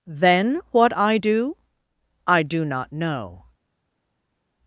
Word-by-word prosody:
Then 180 Hz, -, +2 dB
what 235 Hz, 0 st, +4 dB
I 210 Hz, +2 st, +3 dB
do? 220 Hz, -, -1 dB, 0.7 s
I 175 Hz, -2 st, +4 dB
do 160 Hz, +1 st, -4 dB
not 130 Hz, -1 st, -6 dB
know. 130 Hz, -, -7 dB
180 Hz, 105 wpm, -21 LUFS, 150-220 Hz, 0.7 s, what